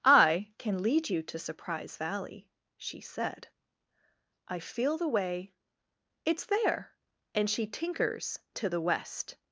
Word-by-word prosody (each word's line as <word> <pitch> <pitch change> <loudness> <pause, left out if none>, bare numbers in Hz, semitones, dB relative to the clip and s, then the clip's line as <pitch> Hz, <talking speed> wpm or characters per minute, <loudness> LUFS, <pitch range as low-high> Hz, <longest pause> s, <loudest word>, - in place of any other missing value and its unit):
"I 210 - +9
can 200 -5 -1
lead 295 +11 +3
you 175 -4 +1
to 165 - -6
Surprise 160 0 -5
Valley," 195 +4 -5 0.3
she - - -7
said. - - -5 1.0
"I 180 - -3
feel 245 - 0
the 335 -1 0
way. 185 -4 0 0.7
It's 330 +1 +1
there!" 425 0 +1 0.4
And 210 -1 +3
she 220 +1 +2
tinkers 335 +10 -1 0.2
to 200 -5 -1
the 175 0 0
west. 170 +1 -1
205 Hz, 130 wpm, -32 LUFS, 180-280 Hz, 1.0 s, I